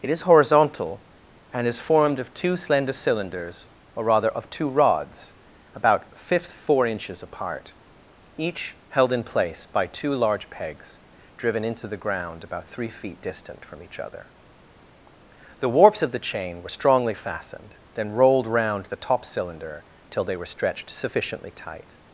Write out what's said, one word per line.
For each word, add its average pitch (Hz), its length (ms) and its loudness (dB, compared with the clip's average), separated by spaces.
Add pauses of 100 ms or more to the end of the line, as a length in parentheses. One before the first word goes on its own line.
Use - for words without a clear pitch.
It 127 80 6
is 165 120 4
horizontal, 147 800 6 (500)
and 120 140 -2
is 120 120 -2
formed 151 380 4
of 127 160 -10
two 180 240 -2
slender 139 360 0
cylinders, 92 720 -4 (280)
or 110 100 -6
rather 110 240 4
of - 200 -6
two - 180 -4
rods, 117 680 0 (420)
about 107 420 2
fifth - 360 -2
four 131 340 2
inches 101 340 -8
apart, - 540 -10 (600)
each 170 420 -6 (120)
held 127 240 2
in 120 100 -2
place 92 480 -4
by 98 140 0
two 143 300 -6
large 107 340 -2
pegs - 500 -14 (380)
driven 110 260 -2
into 113 240 -6
the 101 140 -10
ground 87 420 -6
about - 240 -10
three 117 220 -8
feet - 320 -14
distant - 420 -12
from 78 200 -18
each - 160 -16
other. - 280 -12 (1300)
The 131 100 0
warps 175 320 6
of 135 100 -2
the 120 80 -6
chain 90 440 -8
were 98 60 -10
strongly 123 460 2
fastened, - 640 -12 (180)
then 107 180 -6
rolled 131 340 4
round 110 400 -2
the - 100 -8
top - 300 -4
cylinder 82 580 -8 (260)
till 101 140 -2
they 92 120 -4
were 85 100 -8
stretched - 440 -6
sufficiently - 600 -6
tight. - 460 -18 (160)